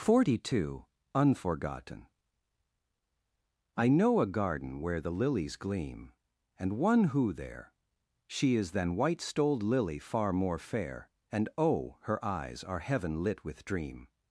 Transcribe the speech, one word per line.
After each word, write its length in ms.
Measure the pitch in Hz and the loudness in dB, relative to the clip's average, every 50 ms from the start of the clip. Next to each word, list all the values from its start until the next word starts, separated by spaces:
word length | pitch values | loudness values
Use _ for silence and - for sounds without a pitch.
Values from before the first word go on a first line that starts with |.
Forty 540 | - - 220 254 254 165 117 104 - - 135 | 6 6 6 6 6 6 2 2 0 0 0
two 320 | 107 80 71 69 64 - _ _ _ _ _ - | 0 0 0 -4 -10 -14 _ _ _ _ _ 0
UNFORGOTTEN. 880 | 135 143 143 123 - - 90 82 71 73 73 69 65 - - - 52 53 _ _ _ _ _ _ _ _ _ _ _ _ _ _ _ _ _ _ _ _ _ _ _ _ _ _ _ _ _ _ _ _ _ _ | 4 6 6 4 4 2 -2 -2 -2 -2 -6 -6 -8 -12 -14 -14 -16 -16 _ _ _ _ _ _ _ _ _ _ _ _ _ _ _ _ _ _ _ _ _ _ _ _ _ _ _ _ _ _ _ _ _ _
I 120 | - 117 123 | 2 4 6
KNOW 320 | 139 165 208 247 240 202 | 6 6 6 4 4 4
a 60 | 127 | 2
garden 540 | 98 87 110 101 92 80 69 65 65 65 69 | 2 0 0 0 0 0 -2 -4 -6 -6 -4
where 200 | 76 87 85 82 | -2 -2 -2 -2
the 100 | 76 85 | -2 -4
lilies 460 | 85 92 120 143 139 101 78 71 - | -2 0 0 2 2 0 -2 -4 -8
gleam, 560 | - - 98 101 95 76 67 62 57 - 62 _ _ _ _ _ _ _ _ _ | -8 -6 -4 -4 -4 -4 -6 -8 -12 -16 -18 _ _ _ _ _ _ _ _ _
And 220 | _ 95 95 104 110 | _ -4 -4 -2 0
one 280 | 156 214 233 233 208 | 0 2 4 4 4
who 260 | 156 120 143 127 104 | 4 2 2 0 0
there; 400 | 82 71 67 62 60 62 55 - _ _ _ _ _ _ _ _ _ _ _ _ | -2 -4 -10 -12 -12 -14 -16 -18 _ _ _ _ _ _ _ _ _ _ _ _
She 260 | - - - 135 123 | -4 0 2 2 2
is 160 | 113 101 82 | 2 0 0
than 240 | - 101 90 87 87 | -2 0 0 0 0
white 260 | 92 131 160 175 - | 0 0 0 0 -4
stoled 440 | - - - 151 147 147 147 117 101 | -6 -4 0 0 2 2 2 0 0
lily 340 | 104 123 135 110 85 76 73 | 2 2 2 2 0 -4 -6
far 340 | - - - 113 107 101 | -8 -4 -2 0 0 2
more 280 | 90 92 95 92 85 80 | 2 2 2 0 -2 -4
fair, 500 | - - - 113 87 69 64 60 - _ _ _ _ _ | -4 -6 -4 -4 -4 -4 -8 -12 -14 _ _ _ _ _
And 160 | - 104 110 - _ | -2 -2 -2 -2 _
oh, 400 | - 156 165 127 78 64 62 - _ | 0 0 2 0 0 -2 -8 -12 _
her 200 | - - 107 - | -4 -4 -4 -2
eyes 400 | - 104 95 82 69 64 60 - | -2 -4 -4 -4 -6 -8 -10 -12
are 180 | - 90 92 85 | -8 -6 -6 -6
heaven 420 | - - 139 127 90 82 78 80 | -4 -2 -4 -2 -2 -2 -2 -2
lit 200 | 87 107 98 - | -2 -2 -4 -4
with 220 | - 80 73 - - | -8 -12 -12 -10 -8
dream. 440 | - 101 87 76 67 64 62 64 _ _ _ _ _ | -6 -4 -4 -4 -6 -10 -14 -18 _ _ _ _ _